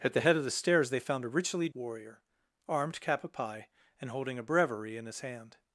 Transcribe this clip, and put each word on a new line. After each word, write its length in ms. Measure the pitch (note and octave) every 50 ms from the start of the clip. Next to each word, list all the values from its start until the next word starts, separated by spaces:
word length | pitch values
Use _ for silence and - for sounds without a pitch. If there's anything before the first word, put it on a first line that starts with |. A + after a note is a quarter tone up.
| -
At 100 | C3+ -
the 80 | C3
head 140 | A#2+ D#3+ E3
of 80 | D#3+ C#3
the 80 | B2+
stairs, 380 | - - - F3 F3 E3 C#3+ B2
they 100 | C3+ B2+
found 240 | - - C#3 C3 B2
a 60 | A2+
richly 400 | B2 E3 F3+ - - F3 E3+ D#3+ -
warrior, 480 | B2 A#2+ A#2+ A2+ A2+ G#2+ A2 A2+ _ _ _ _ _ _ _ _ _ _
armed 320 | - E3+ C#3+ C#3+ D#3+ D#3+ -
cap 240 | - - D3 C#3 -
a 40 |
pie, 420 | E3 - - B2 A2 G#2+ A2 A2 _ _ _ _ _ _ _
and 100 | C#3 B2+
holding 300 | A#2 C3+ C3+ C3 B2+ B2
a 40 | A2+
breviary 540 | A2+ D#3 F3 E3+ C#3 A#2 G#2 G#2+ A2 A2
in 80 | A#2 A2+
his 140 | A2+ A2 -
hand. 360 | - C3 B2 A#2 A2+ A2+ - _ _ _